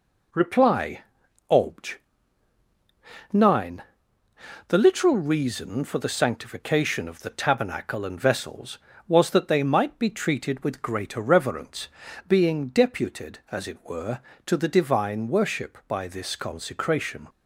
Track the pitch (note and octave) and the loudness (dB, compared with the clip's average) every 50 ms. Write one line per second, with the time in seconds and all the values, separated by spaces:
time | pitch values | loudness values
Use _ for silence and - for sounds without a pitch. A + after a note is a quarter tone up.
0 | _ _ _ _ _ _ _ E3 F3 - - B3 C4 A#3+ E3 G#2 D#2 D#2 D2+ - | _ _ _ _ _ _ _ 0 0 2 4 4 6 6 4 2 -2 -6 -8 -14
1 | _ _ _ _ _ _ _ _ _ _ E3 B2+ F2 D#2 - - - - - - | _ _ _ _ _ _ _ _ _ _ 4 4 4 2 -8 -14 -14 -14 -14 -14
2 | _ _ _ _ _ _ _ _ _ _ _ _ _ _ _ _ _ _ _ _ | _ _ _ _ _ _ _ _ _ _ _ _ _ _ _ _ _ _ _ _
3 | _ - - - - _ - G3+ A3 G#3 E3+ A2+ F2+ E2+ F2 F2+ - _ _ _ | _ -20 -20 -20 -12 _ 2 4 6 6 6 4 0 -6 -12 -14 -16 _ _ _
4 | _ _ _ _ _ _ _ _ - - - - _ _ - F#3 A#3 F#4+ F#4 - | _ _ _ _ _ _ _ _ -20 -20 -20 -20 _ _ 2 6 6 6 4 6
5 | - F4+ C#4+ G3+ D3+ C#3+ D#3 D#3 C#3 B2 - - - - F#2+ C3 C#3+ - - F#3+ | 2 4 4 4 2 0 0 0 0 -2 -4 -6 -10 -6 -6 -6 -4 -4 -4 -4
6 | - A#2 - - D3 B2 A2+ - - - - G2+ _ - D#3 D3+ D#3 - - - | -4 -4 0 0 0 0 0 -4 -10 -16 -16 -14 _ 0 0 0 0 0 -4 -6
7 | F2 E2 E2 - - - - - - D3 C3+ B2 A2 F#2 D#2+ D#2+ - - - G#2+ | -6 -10 -12 -12 -12 -12 -10 -4 0 0 0 0 -2 -6 -6 -10 -10 -8 -8 -6
8 | G2+ F#2+ F#2 F2 - C3 A#2+ - - - - - - - - - _ _ - - | -6 -8 -8 2 2 2 2 2 -4 -12 -14 -14 -16 -16 -16 -18 _ _ -20 -20
9 | _ - E3+ E3+ E3+ - - F#3 - - D#3+ D3 C#3 C#3 C#3 F3+ B3+ D4+ _ _ | _ 2 4 4 4 6 2 0 2 4 0 2 2 4 2 2 2 0 _ _
10 | - G#3 - - - E3+ D3+ B2 - C#3 C3+ - - D3+ B2+ - - - A2+ G#2+ | -4 -4 -4 -4 -2 -2 -2 -2 -2 -6 -6 -2 -4 -6 -6 -4 -6 -4 -4 -4
11 | G2+ - - A#2+ G#2 A#2 E3+ F3+ C3+ B2+ E2 D2 C#2+ - - - - - _ - | -4 -6 -8 -8 2 4 4 4 4 2 -6 -6 -12 -12 -14 -14 -14 -14 _ -20
12 | - - - - _ _ G3 F#3+ F3 E3 D#3+ D3+ C#3+ B2+ - A#3+ B3 B3+ - - | -20 -18 -18 -20 _ _ 2 2 2 2 0 -2 -6 0 2 2 2 2 2 -6
13 | B2+ F#2+ _ - - - - - _ _ - G2+ F#2+ G2 E2+ - _ - E2+ E2 | -6 -6 _ -12 -14 -14 -16 -20 _ _ -8 -8 -8 -10 -12 -14 _ -10 -8 -6
14 | E2+ G#2 B2+ - _ - - _ _ - F3+ D#3 E3 D#3 - F#3 - C3 C3+ G#2+ | -6 -6 -8 -8 _ -20 -20 _ _ -4 -2 -2 -2 2 2 2 2 4 0 2
15 | G#2 G2+ G#2 A2 A2+ A2+ D#3 G#3 G#3+ - - - - - _ - _ _ G#2+ F#2+ | 2 -2 -4 -4 -4 0 0 0 0 0 -4 -8 -10 -12 _ -20 _ _ -6 -6
16 | F#2 F2+ F2+ F#2+ F2+ - - - - F#2 D#2+ E2 - - F#2 - - - D#3+ C3 | -6 -8 -10 -10 -8 -8 -8 -8 -8 -10 -10 -10 -12 -12 -8 -6 -2 -2 -2 -2
17 | - - - D2 D2+ - _ _ _ | -2 -8 -10 -12 -18 -20 _ _ _